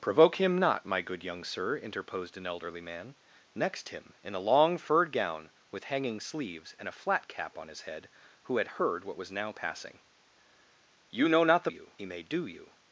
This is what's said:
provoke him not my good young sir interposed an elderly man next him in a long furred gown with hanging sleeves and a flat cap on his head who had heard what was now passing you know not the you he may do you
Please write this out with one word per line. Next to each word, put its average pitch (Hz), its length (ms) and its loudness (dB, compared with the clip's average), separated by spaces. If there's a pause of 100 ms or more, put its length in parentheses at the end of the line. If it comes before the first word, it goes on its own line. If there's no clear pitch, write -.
provoke 151 360 8
him 185 200 4
not 165 260 4
my 92 200 0
good 87 200 -6
young 90 200 -6
sir 107 340 -4
interposed 95 580 -8
an 92 120 -10
elderly 85 340 -8
man 85 340 -12 (380)
next - 360 -4
him - 340 -14
in 101 100 -8
a 95 60 -4
long 147 400 6
furred 165 320 4
gown 85 400 -2 (180)
with 98 160 -10
hanging 135 340 -4
sleeves 95 600 -8
and 98 80 -10
a 90 40 -6
flat - 360 -2
cap - 280 -8
on 80 120 -10
his 78 140 -14
head 78 280 -10 (340)
who 127 140 -2
had 101 100 0 (120)
heard 95 260 0
what 98 100 -8
was 92 160 -10
now 104 200 -6
passing - 480 -8 (1120)
you 127 180 4
know 165 140 6
not 165 200 6
the 160 80 0
you - 300 -6
he 101 100 -10
may - 160 -8
do 156 240 -6
you 82 260 -14 (200)